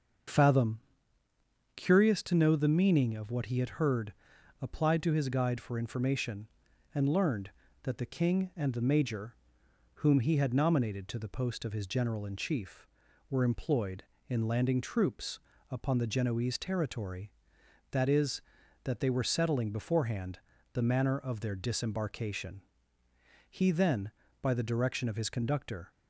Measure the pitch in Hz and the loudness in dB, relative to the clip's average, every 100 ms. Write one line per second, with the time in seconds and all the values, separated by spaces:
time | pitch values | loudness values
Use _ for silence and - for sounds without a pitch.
0 | _ _ - - 143 135 117 110 _ _ | _ _ -2 6 6 6 2 -2 _ _
1 | _ _ _ _ _ _ _ - - 185 | _ _ _ _ _ _ _ -8 4 6
2 | 220 202 - 175 156 156 147 160 196 160 | 6 2 2 4 4 4 2 4 4 4
3 | 123 110 104 120 107 127 127 - 156 123 | 2 -2 -4 -4 -2 -2 -4 0 0 0
4 | 104 - _ - - _ 131 - 156 165 | -4 -12 _ -20 -20 _ -12 -2 2 2
5 | 165 156 135 127 123 120 - 120 117 127 | 2 0 0 0 0 -2 -4 -4 -4 0
6 | 131 135 - 101 110 _ _ _ _ 143 | 0 0 -2 -8 -12 _ _ _ _ 0
7 | 139 170 180 107 95 _ _ _ - 123 | 2 2 2 0 -6 _ _ _ -6 -6
8 | 123 - 170 185 185 - 143 120 120 151 | -8 -2 0 0 -2 -2 -2 0 2 2
9 | 131 107 110 _ _ _ _ _ _ - | 0 -6 -10 _ _ _ _ _ _ 0
10 | 151 143 120 151 135 123 160 160 113 98 | 4 4 4 2 2 2 2 2 0 -4
11 | 95 113 104 - 123 - 113 107 95 127 | -8 -8 -6 -4 -4 -4 -6 -6 -4 -2
12 | 120 110 104 98 - 143 92 - - _ | -2 -2 -6 -6 -4 -4 -6 -16 -20 _
13 | _ _ _ 135 123 117 - 135 98 95 | _ _ _ 2 2 0 0 0 0 -6
14 | - _ _ 123 110 120 123 127 - 240 | -12 _ _ -2 0 2 2 0 0 0
15 | 170 - - - _ _ _ 127 - 123 | 0 0 -12 -12 _ _ _ -6 0 0
16 | 117 127 123 117 123 - - 185 147 - | 0 0 0 0 -2 -4 -4 -2 -2 -4
17 | 98 92 104 _ _ _ _ _ _ 131 | -6 -8 -12 _ _ _ _ _ _ -2
18 | 131 147 143 - _ _ _ _ - 120 | 2 2 0 -6 _ _ _ _ -8 -2
19 | 131 127 120 - 165 139 110 104 - 165 | 0 0 0 0 0 0 -2 -4 0 0
20 | 117 104 92 92 _ _ _ - 120 127 | 0 -4 -6 -10 _ _ _ -2 2 2
21 | 135 135 131 113 110 95 120 110 113 107 | 2 0 -4 -6 -4 -4 -4 -4 -4 -4
22 | 107 - 110 101 92 98 _ _ _ _ | -6 -4 -6 -6 -10 -14 _ _ _ _
23 | _ _ _ - _ - 190 165 185 117 | _ _ _ -20 _ 0 0 2 2 0
24 | 101 _ _ _ 135 120 113 117 127 - | -4 _ _ _ -2 0 0 0 0 0
25 | 120 107 110 - 117 143 - 98 82 _ | -4 -4 -4 -2 -2 -2 -4 -12 -12 _